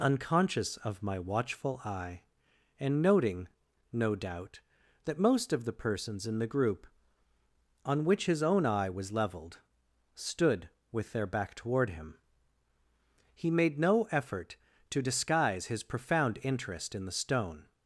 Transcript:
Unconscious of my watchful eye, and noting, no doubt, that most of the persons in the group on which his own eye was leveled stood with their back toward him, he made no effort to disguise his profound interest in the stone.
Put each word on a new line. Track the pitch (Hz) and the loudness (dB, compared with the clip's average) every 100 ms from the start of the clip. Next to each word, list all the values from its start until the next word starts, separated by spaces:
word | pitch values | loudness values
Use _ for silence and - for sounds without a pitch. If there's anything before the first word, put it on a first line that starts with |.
Unconscious | 139 135 - 165 190 - 98 - | 2 0 2 2 2 0 -4 -4
of | 110 101 | -6 -4
my | 101 95 | -4 -4
watchful | 90 107 123 - 139 127 | -2 -2 -2 -6 -6 -6
eye, | 107 95 90 90 _ _ _ _ _ _ | -6 -6 -8 -12 _ _ _ _ _ _
and | 139 143 | -2 2
noting, | 175 202 117 90 90 _ _ _ _ | 6 6 4 -2 -10 _ _ _ _
no | 120 113 | 0 2
doubt, | 101 95 87 92 - _ _ _ _ | 0 -4 -8 -12 -18 _ _ _ _
that | - 151 | -6 2
most | 214 262 - | 4 4 2
of | 143 | -2
the | 117 | -2
persons | - 117 101 - 101 | -2 -2 -2 -4 -6
in | 110 110 | -4 -2
the | 113 | 0
group | 139 120 98 - _ _ _ _ _ _ _ _ _ | 2 2 0 -10 _ _ _ _ _ _ _ _ _
on | - 143 | -2 0
which | 156 202 | 2 2
his | - 156 | 2 2
own | 156 196 | 4 4
eye | 139 104 95 | 4 2 0
was | 92 98 | -4 -2
leveled | 107 107 87 82 - _ _ _ _ _ | 0 0 -2 -14 -18 _ _ _ _ _
stood | - - - 170 98 87 _ _ | -12 -10 2 2 2 -4 _ _
with | 117 - | -6 -4
their | 117 101 | -4 -2
back | 107 98 | -2 -4
toward | - 117 127 120 | -6 -2 0 0
him, | 82 78 - _ _ _ _ _ _ _ _ _ _ _ | -2 -14 -18 _ _ _ _ _ _ _ _ _ _ _
he | _ 170 | _ 0
made | 165 165 147 | 4 2 2
no | 170 220 214 | 4 4 4
effort | 151 - 98 85 - _ _ _ | 0 -2 -8 -8 -18 _ _ _
to | 143 | -2
disguise | 127 123 - 160 135 95 | 0 -2 0 2 2 0
his | - 113 | -4 -6
profound | - 120 - 165 131 101 | -4 -8 0 2 2 0
interest | 135 127 - 85 - | -2 -2 -4 -8 -8
in | 104 | -8
the | 95 | -6
stone. | - - 131 95 78 80 _ | -6 -2 0 -2 -8 -20 _